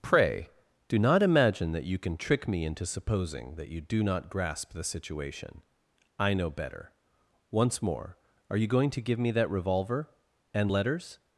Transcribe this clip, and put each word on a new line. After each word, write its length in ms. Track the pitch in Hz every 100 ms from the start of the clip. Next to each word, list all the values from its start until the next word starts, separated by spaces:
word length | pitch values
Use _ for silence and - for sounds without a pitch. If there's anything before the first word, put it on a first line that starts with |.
Pray 480 | - 170 82 50 - _ _ _ _
do 120 | 113
not 240 | 113 185
imagine 480 | 202 160 120 98 85
that 140 | 80
you 120 | 71 92
can 200 | - 80
trick 320 | - 143 -
me 160 | 92
into 200 | 80 82
supposing 680 | 90 - - 104 87 71 60
that 140 | 80 73
you 100 | 82
do 240 | 78 110
not 260 | 104 92 82
grasp 440 | 98 85 76 -
the 100 | 82
situation. 800 | 82 82 - 76 71 - - - _ _ _ _ _ -
I 140 | 101
know 160 | 98 85
better. 440 | 73 69 50 - _ _ _ _ _ _
Once 320 | 107 123 -
more, 360 | 104 65 71 - _ _ _
are 80 | 101
you 100 | 107
going 220 | 127 143
to 120 | 131
give 160 | 113 117
me 140 | 120
that 180 | 113 98
revolver 600 | 95 90 92 95 131 156 _ _ _ _
and 160 | 104 101
letters? 520 | 98 107 165 - - _